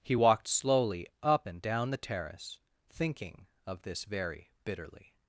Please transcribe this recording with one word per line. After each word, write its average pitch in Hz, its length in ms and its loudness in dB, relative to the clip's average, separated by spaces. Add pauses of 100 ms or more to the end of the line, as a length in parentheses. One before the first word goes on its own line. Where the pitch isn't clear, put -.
He - 140 0
walked 113 340 6
slowly 120 600 2 (140)
up 151 260 2
and 87 160 -10
down 117 280 0
the 135 80 -2
terrace, - 640 -8 (300)
thinking 147 580 -6 (180)
of 95 180 -8
this 92 220 -8
very 95 460 -6 (120)
bitterly. - 520 -10 (140)